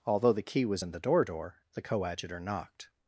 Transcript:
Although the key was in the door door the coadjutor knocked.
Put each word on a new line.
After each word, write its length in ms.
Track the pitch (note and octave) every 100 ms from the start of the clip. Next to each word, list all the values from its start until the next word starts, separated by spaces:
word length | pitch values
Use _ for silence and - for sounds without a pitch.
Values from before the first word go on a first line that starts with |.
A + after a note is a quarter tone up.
Although 280 | - G#2 A#2+
the 100 | G#2+
key 220 | - C#3
was 180 | A#2+ F#2+
in 120 | F2
the 80 | E2+
door 240 | G#2+ E3+
door 320 | G#2+ D#2+ E2 - _
the 100 | -
coadjutor 580 | - A2 F2 F2 F2 F2
knocked. 480 | F2+ G2 - - - _